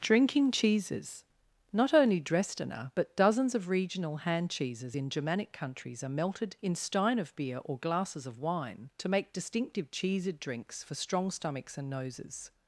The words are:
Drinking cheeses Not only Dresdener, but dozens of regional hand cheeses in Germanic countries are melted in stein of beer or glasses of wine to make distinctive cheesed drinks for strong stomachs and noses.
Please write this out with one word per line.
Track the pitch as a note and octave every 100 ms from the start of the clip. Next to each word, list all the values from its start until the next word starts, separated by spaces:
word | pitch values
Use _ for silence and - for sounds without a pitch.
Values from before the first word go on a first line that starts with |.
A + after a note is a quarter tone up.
Drinking | - A3+ C4+ D4 C#4
cheeses | - A3 G#3+ F#3 - - - _ _ _ _ _
Not | G3+ C4+
only | D#4 B3+ F#3
Dresdener, | C#3 E3 G3+ - - - C3
but | - -
dozens | - G3 A3 C4
of | A#3+ F3+
regional | F#3 F#3 F#3 E3 D3+
hand | F3 E3+ F3
cheeses | - C3 A#2 B2+
in | C#3 C3+
Germanic | D3+ D3+ F#3 -
countries | - C3+ B2+ B2+ A#2+
are | C3+
melted | C#3+ F3+ - G#3+ -
in | G3
stein | E3+ - G3 G#3 B3
of | D#3+
beer | - C3+ B2+
or | - C3
glasses | E3 E3+ F#3+ D#3
of | B2+ A#2
wine | D#3 F3 B2 F#2+ B2 -
to | F#3
make | G3 -
distinctive | F#3+ - A#3 B3+ G#3+ D3+
cheesed | - F#3 F#3+ F#3 D#3
drinks | D3 A#2+ A2 -
for | -
strong | C#3+ - F#3 F#3
stomachs | - D#3+ C3+ - -
and | C#3
noses. | C3+ C3 B2 - - - _